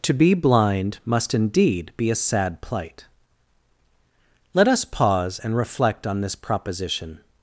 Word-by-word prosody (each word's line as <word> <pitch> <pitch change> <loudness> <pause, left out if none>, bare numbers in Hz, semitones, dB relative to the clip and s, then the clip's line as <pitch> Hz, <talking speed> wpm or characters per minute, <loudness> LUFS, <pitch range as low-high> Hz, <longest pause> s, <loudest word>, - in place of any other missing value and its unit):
To - - +2
be 160 +8 +5
blind 105 - +2
must 115 +1 0
indeed 110 - +1
be 115 -1 -1
a 115 - 0
sad 95 -6 0
plight. - - -9 1.5
Let 200 +4 +6
us 255 -2 +4
pause 95 0 0
and 115 +1 -3
reflect 115 -2 -1
on 100 0 -3
this 100 0 -4
proposition. 90 -6 -5
110 Hz, 135 wpm, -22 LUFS, 95-120 Hz, 1.5 s, Let